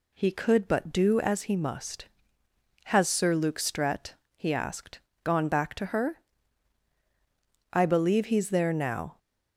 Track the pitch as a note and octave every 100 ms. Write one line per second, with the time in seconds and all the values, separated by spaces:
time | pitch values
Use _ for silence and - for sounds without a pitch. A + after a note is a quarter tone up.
0 | _ _ G3 - - A3+ G3 D#3 D#3+ F3+
1 | F#3+ A3 - G3+ - F#3+ D3 C3+ - -
2 | - _ _ _ _ _ _ _ - G#3
3 | F3 - F3 E3 D#3 D3+ - - C#3+ C#3
4 | - - _ _ E3+ C#3 - - - -
5 | _ _ - E3 D#3 D3 D#3 - F#3+ A3
6 | C4 E4 _ _ _ _ _ _ _ _
7 | _ _ _ _ _ _ _ F3+ F3+ E3+
8 | E3+ G#3+ G#3+ A3 F#3+ F3+ E3+ D#3+ C#3 A#2
9 | D#2+ - _ _ _